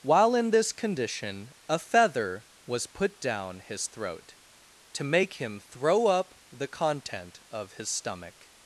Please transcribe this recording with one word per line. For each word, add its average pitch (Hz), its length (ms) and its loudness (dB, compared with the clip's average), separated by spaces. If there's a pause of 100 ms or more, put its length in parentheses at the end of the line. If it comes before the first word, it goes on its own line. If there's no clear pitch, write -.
While 196 340 6
in 233 160 2
this 220 200 4
condition, 113 800 -4 (180)
a 160 100 0
feather 131 680 2 (180)
was 123 220 -4
put - 340 -4
down 98 380 -4
his - 280 -8
throat, - 480 -8 (580)
to - 100 -6
make 170 300 0
him 107 260 -8
throw 170 480 2
up 185 280 0 (160)
the 135 160 -6
content 135 840 -6
of 104 240 -10
his 110 160 -10
stomach. 90 640 -10 (140)